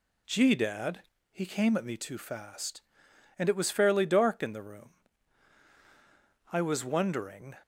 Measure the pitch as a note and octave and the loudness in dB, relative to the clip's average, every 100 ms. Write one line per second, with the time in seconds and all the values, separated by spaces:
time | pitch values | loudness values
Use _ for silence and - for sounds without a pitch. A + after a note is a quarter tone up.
0 | _ _ - G3 C4 E3 G#2+ G#2 B2+ F3 | _ _ -6 4 4 6 2 -2 -6 -8
1 | _ _ _ - F#3 - A3 G#3+ A#2+ A2+ | _ _ _ -10 -6 0 2 2 -2 -8
2 | - B2 - A#2 G#2 G2+ - - _ _ | -8 -10 -8 -10 -10 -12 -12 -12 _ _
3 | _ _ _ - F3+ F#3+ F3 - G3+ G3 | _ _ _ -2 0 0 -2 4 6 6
4 | F#3 F#3 A#3 - A#2+ G#2+ G2+ G#2 - _ | 4 4 4 0 -6 -8 -12 -18 -20 _
5 | _ _ _ _ _ _ _ _ _ _ | _ _ _ _ _ _ _ _ _ _
6 | _ _ _ _ _ F3 E3 C#3 B2+ D#3 | _ _ _ _ _ -4 -2 -2 -2 -2
7 | G3 C#3+ G2 G2 C3 - | 0 -2 -6 -12 -16 -18